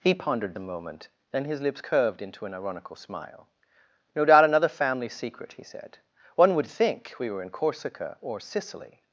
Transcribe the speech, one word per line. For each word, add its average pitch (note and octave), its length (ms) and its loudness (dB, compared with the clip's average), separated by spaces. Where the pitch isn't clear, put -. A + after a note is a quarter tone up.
He F#3 140 4
pondered A2+ 400 -4
a G2 40 -10
moment, E2+ 480 -10
then C#3 140 -2
his D3 140 -4
lips C#3 220 -4
curved A#2 420 0
into G2 240 -10
an G2 80 -8
ironical F#2 440 -10
smile. - 500 -14
"No D3+ 120 0
doubt D#3 180 10
another D#3 240 4
family C3 400 -2
secret!" - 460 -12
he B2 100 -18
said. - 360 -18
"One F#3 200 8
would C#3+ 120 0
think - 500 -2
we A#2+ 140 -4
were G2 100 -6
in F#2 80 -8
Corsica - 720 -6
or A2 200 -10
Sicily! - 600 -10